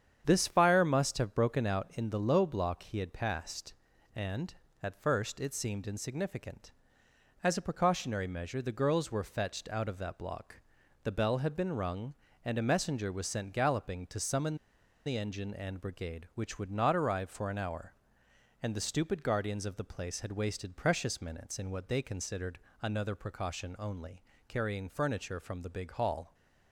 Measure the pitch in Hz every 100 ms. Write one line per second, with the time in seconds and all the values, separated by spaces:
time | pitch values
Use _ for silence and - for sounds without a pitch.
0 | _ _ - 185 - - 175 180 170 135
1 | 139 - 110 - 117 135 110 98 - -
2 | 113 104 107 170 185 110 87 - - 104
3 | 92 - 113 82 - - - - _ _
4 | _ - 98 104 180 - _ _ 101 -
5 | 151 120 110 - 139 - 113 101 104 104
6 | - 135 190 113 - - - _ _ _
7 | _ _ _ _ 175 180 180 - 180 180
8 | 127 104 92 87 87 127 127 110 139 165
9 | 151 107 92 - 98 - - 110 107 90
10 | 90 - 90 87 - - _ _ _ _
11 | - 98 110 127 151 151 185 135 90 92
12 | 120 - _ _ 120 117 117 175 - 131
13 | 101 92 95 110 98 120 139 123 - 90
14 | 90 107 - 139 156 151 _ _ _ _
15 | 147 120 104 101 101 101 98 95 98 92
16 | 90 82 85 - 110 - 95 101 123 175
17 | 139 95 95 - 101 101 92 82 - _
18 | _ _ _ _ _ _ 117 107 - 147
19 | 160 185 139 104 104 104 101 90 95 -
20 | 90 - 104 101 107 - 95 - 156 175
21 | 120 - 85 80 - - 95 95 90 127
22 | - 95 - 95 90 85 - - 110 104
23 | 104 101 107 - 92 - 90 92 104 95
24 | 82 95 _ _ _ 123 110 101 95 -
25 | 147 104 - 90 - 90 87 92 90 -
26 | 113 80 85 _ _ _ _